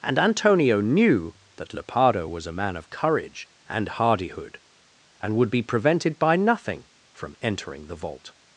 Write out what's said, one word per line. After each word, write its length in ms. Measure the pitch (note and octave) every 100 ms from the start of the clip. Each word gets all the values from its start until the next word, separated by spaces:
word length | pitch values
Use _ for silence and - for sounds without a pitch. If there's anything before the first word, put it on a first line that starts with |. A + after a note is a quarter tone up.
And 140 | - C#3
Antonio 640 | F#3+ A3 G#3+ F#3+ C3+ G#2
knew 540 | G#2 E3 A#3 A#2 E2 - _ -
that 160 | E2
Lepardo 540 | - - A#2 B2+ G#2+ E2
was 200 | E2+ E2
a 60 |
man 240 | E2+ G2+ E2+
of 140 | -
courage 600 | - D#3 C#3+ - - - _ _
and 200 | G#2+ G#2
hardihood, 720 | - A#2 G#2 F2+ - - - _ _ _ _ _ _
and 140 | G2 A2
would 160 | A#2+
be 120 | B2
prevented 580 | A2 A#2 C3+ E3+ E3 D3+
by 160 | D#3+ E3+
nothing 480 | G#3 A#3 - D#2 - _ _
from 240 | - D2 D2+
entering 460 | A#2 G2 - C#2+ D2+
the 80 | E2+
vault. 360 | E2+ C2+ - _ _